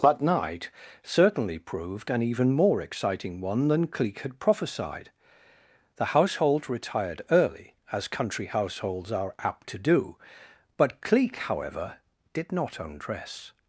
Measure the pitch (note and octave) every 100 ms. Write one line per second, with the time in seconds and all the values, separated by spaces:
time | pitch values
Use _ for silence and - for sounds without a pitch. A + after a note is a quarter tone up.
0 | C#3 D3+ D#3 F3+ D#2+ E2+ - - - -
1 | - - F#3+ G3+ G#2 D#2+ - F2 F2 G2+
2 | - A#2+ A#2 A#2+ B2+ C3+ G3 A2+ D#2+ -
3 | G2+ F#2+ F#2 F2+ F#2 A2 D3 D#3 D#3+ -
4 | A2 - C3+ - - G#3 D#3 - E2+ D2
5 | - _ _ _ _ _ _ _ _ _
6 | A2+ D3 F#3+ - D3+ D3 D3 A#2+ - A2+
7 | F#2+ E2 - F3 D3 - - _ - G#2
8 | - - A#2 - F#2+ A2 G2 - G2+ F#2
9 | F2+ G#2 F#2+ - F#2+ - - F#2+ G#2+ E3+
10 | F2 - - - - _ _ - C#3 -
11 | - A#3+ B3+ - - E2 D2 D#2 F#2 -
12 | _ _ _ D#3 E3 F3+ D3 - D#2+ D2
13 | - G2 - - - _